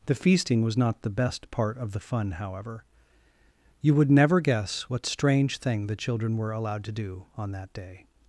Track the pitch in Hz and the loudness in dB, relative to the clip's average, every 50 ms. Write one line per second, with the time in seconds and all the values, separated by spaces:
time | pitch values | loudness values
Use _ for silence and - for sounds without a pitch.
0 | _ - 135 - - 180 185 175 - - 123 113 113 113 110 127 123 117 110 _ | _ -2 -4 2 4 4 4 4 4 2 2 2 2 2 2 2 0 0 0 _
1 | - 113 98 113 127 127 - - - _ - - 110 107 110 123 123 104 98 104 | -6 -6 -2 -2 -2 -2 -4 -8 -14 _ -4 -2 -2 -2 -2 -6 -8 -8 -8 -8
2 | - - 127 117 104 101 85 85 104 95 92 95 104 120 113 113 _ _ _ _ | -6 -4 -4 -2 -2 -4 -4 -6 -8 -8 -10 -10 -12 -12 -14 -14 _ _ _ _
3 | _ _ _ _ _ _ _ _ _ _ _ _ _ _ _ _ - 151 147 147 | _ _ _ _ _ _ _ _ _ _ _ _ _ _ _ _ 2 4 4 6
4 | 151 139 143 139 143 147 180 185 151 147 123 107 101 - - - - - 127 120 | 6 8 8 8 8 6 4 2 4 2 2 2 0 -4 -6 -8 -6 -6 -6 -6
5 | - - - - - 143 135 139 139 131 - - - 131 117 107 104 101 110 - | -4 -6 -4 0 2 4 4 4 2 2 -2 -4 -2 -2 -2 -2 -2 -4 -6 -6
6 | - - 117 110 113 110 113 110 110 110 110 110 113 107 104 107 101 110 104 113 | -4 -4 -2 -2 -2 -2 -2 -2 -2 -4 -4 -4 -4 -4 -6 -6 -6 -8 -6 -6
7 | 107 95 92 92 95 _ _ - 107 101 98 95 95 - _ 110 92 92 92 - | -6 -8 -8 -12 -16 _ _ -8 -8 -6 -8 -8 -10 -12 _ -14 -14 -14 -18 -20
8 | - _ _ _ _ | -20 _ _ _ _